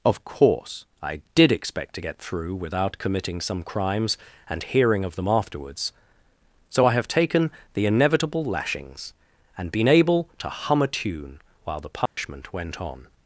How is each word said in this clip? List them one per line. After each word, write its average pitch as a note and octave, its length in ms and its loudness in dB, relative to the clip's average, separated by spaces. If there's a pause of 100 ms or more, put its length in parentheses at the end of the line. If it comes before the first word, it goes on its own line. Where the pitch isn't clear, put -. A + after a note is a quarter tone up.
Of - 220 0
course - 600 2 (180)
I D2+ 180 -8 (140)
did D#3+ 160 6
expect - 440 -6
to - 60 -8
get E2 200 -10
through F2 360 -6
without F#2 440 -4
committing F#2+ 420 -2
some F#2 220 -6
crimes G#2 540 -2 (320)
and E2 140 -6
hearing A2+ 420 2
of F2+ 120 -6
them F#2 100 -4
afterwards, E2+ 680 -2 (760)
so B2 180 4
I A#2+ 80 6
have A#2 160 0
taken E3 420 2 (220)
the G#2 140 0
inevitable D3+ 580 4
lashings C#2+ 680 -6 (420)
and F2+ 140 -6
been A2 180 2
able E3 400 4 (100)
to - 100 -8
hum - 340 0
a C3+ 40 2
tune D2 520 -8 (260)
while D#2 160 -6
the B1+ 80 -12
punishment - 640 -8
went E2+ 280 -8
on. C2 260 -10 (200)